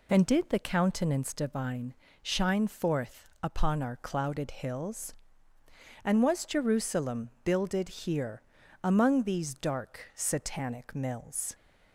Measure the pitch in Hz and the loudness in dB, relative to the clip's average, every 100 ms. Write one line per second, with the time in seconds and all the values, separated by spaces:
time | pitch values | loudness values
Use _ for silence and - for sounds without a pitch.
0 | _ 196 180 285 - 208 - 180 185 - | _ 4 6 2 2 -4 0 2 2 2
1 | 170 135 135 - 143 139 131 123 123 - | 0 0 -2 -6 -6 -4 -4 -4 -8 -12
2 | _ _ - - 185 196 214 - 175 147 | _ _ -6 0 2 2 0 0 0 0
3 | 120 - - - 160 - 165 151 127 123 | -2 -12 -20 -8 -6 4 4 4 -2 -6
4 | - 143 139 147 139 - 135 127 175 226 | -4 -2 -2 -4 -8 -6 -6 -4 -6 -8
5 | - - - - - - - - - - | -12 -16 -20 -20 -20 -20 -20 -20 -20 -6
6 | 202 214 262 349 - 302 240 220 - 175 | 2 4 4 2 -2 0 2 2 2 -2
7 | 135 117 117 _ - 185 196 190 180 - | -2 -4 -8 _ 0 0 0 -2 -4 -6
8 | - 151 120 110 _ _ - - 185 196 | -2 -2 -2 -8 _ _ -20 -4 2 4
9 | 247 277 202 185 156 135 160 135 107 - | 6 4 2 -2 -4 -4 -4 -4 -8 -16
10 | - - - 147 - - 131 120 - 143 | -20 -6 -2 -2 -4 -6 -6 -6 -8 -4
11 | 131 120 - - - - _ _ _ | -4 -4 -8 -8 -8 -12 _ _ _